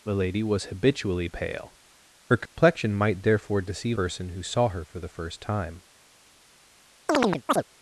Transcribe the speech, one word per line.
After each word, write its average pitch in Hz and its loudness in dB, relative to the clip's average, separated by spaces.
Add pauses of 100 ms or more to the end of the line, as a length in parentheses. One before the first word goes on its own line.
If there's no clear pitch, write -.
Milady 98 0
was 104 0
habitually 95 0
pale; - -8 (480)
her 123 4
complexion - 2
might 101 2
therefore 104 2
deceive 104 -4
person 92 -4
who 87 -8
saw 123 0
her 87 -6
for - -12
the 87 -10
first - -10
time. 90 -6 (2000)